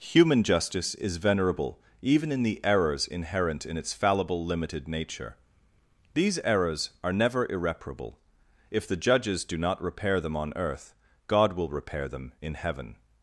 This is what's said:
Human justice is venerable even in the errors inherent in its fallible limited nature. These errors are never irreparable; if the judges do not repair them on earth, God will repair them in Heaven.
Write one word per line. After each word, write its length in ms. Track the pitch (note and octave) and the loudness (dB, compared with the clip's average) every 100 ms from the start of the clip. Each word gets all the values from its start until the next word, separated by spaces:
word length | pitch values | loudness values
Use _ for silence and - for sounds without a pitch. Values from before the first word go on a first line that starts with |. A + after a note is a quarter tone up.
Human 380 | - D#3+ E3 C3 | 6 8 8 6
justice 520 | G#2 E2+ - F#2+ - | 6 2 2 -4 -4
is 220 | - G2+ E2+ | -4 -4 0
venerable 640 | G#2 G2 F#2 E2 C2+ - _ _ | 2 4 2 0 -4 -6 _ _
even 300 | B2 D3 D#3 | 2 2 2
in 100 | C3+ | 0
the 180 | A#2 G2+ | 0 0
errors 420 | G2 G2+ D#2+ C#2+ | 2 4 4 0
inherent 640 | - F2 E2 G2 E2+ D2+ - | -4 -6 -4 -2 -2 -2 -6
in 100 | E2 | -6
its 160 | D2+ | -6
fallible 500 | - G2+ G2 E2+ F2 | 0 2 2 0 -4
limited 440 | E2+ E2+ D#2 D#2+ C#2+ | -2 -2 -4 -6 -6
nature. 500 | D#2+ D#2+ - A1+ - _ _ _ _ _ _ _ | -6 -6 -10 -12 -16 _ _ _ _ _ _ _
These 240 | D3+ G3+ E3+ | 0 0 0
errors 500 | - G#2 E2+ D#2 - _ | 0 2 2 -2 -6 _
are 100 | F2+ | -2
never 360 | F#2+ A#2+ C3 B2 | 2 2 0 -2
irreparable; 680 | F#2+ E2+ E2 - C2 A#1 - _ _ _ _ _ | -2 -2 -4 -10 -12 -12 -14 _ _ _ _ _
if 160 | G#2+ - | -6 -2
the 100 | F2+ | 0
judges 480 | B2 B2+ A2+ F2+ | 4 4 2 -4
do 120 | - E2 | -4 -2
not 240 | F2 F#2+ | -2 -2
repair 380 | F2 - G2+ F#2+ | -6 -4 0 0
them 160 | D#2 | 0
on 180 | D#2 D2+ | -4 -4
earth, 400 | - E2+ C#2 - _ _ _ - | -4 -4 -6 -12 _ _ _ 0
God 260 | G#2 G#2+ | 4 4
will 160 | F2+ E2 | 2 -2
repair 400 | C#2+ - D2+ C#2 | -4 -6 -6 -6
them 240 | C2 C2 _ | -8 -12 _
in 140 | D#2 | -8
Heaven. 400 | D#2 F2 C#2 A#1 - _ _ | -4 -6 -6 -10 -16 _ _